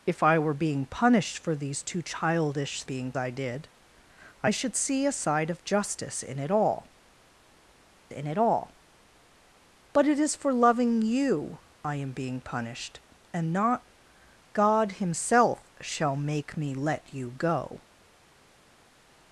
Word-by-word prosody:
If 180 -3 -1
I 155 +1 +7
were 155 0 +1
being 145 -2 -1
punished 235 - +3
for 165 -2 -2
these 145 -1 -5
two 180 - -4
childish 150 -2 -1
being 130 -2 -7
I 125 -1 -2
did, 130 +2 -7 0.7
I - - +4
should 230 +2 -1
see 275 0 +2
a 285 - +2
side 155 - 0
of 175 0 -6
justice 205 0 -2
in 130 +3 -10
it 140 +1 -5
all 210 0 +2 1.2
in 140 +3 -10
it 150 - -5
all. 225 0 +2 1.2
But 290 0 +6
it 300 -1 +3
is 300 -2 +3
for 280 -1 0
loving 240 -1 +5
you 220 - 0 0.3
I 145 -1 -2
am 140 -1 -6
being 130 -1 -7
punished: 120 -1 -8 0.3
and 165 -2 -2
not 225 +6 +1 0.6
God 215 0 +4
himself 200 +5 +3 0.2
shall 145 -4 -1
make 150 +3 -4
me 145 -4 -4
let 150 +3 -3
you 125 -3 -8
go! 165 0 -2
160 Hz, 140 wpm, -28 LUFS, 140-220 Hz, 1.2 s, I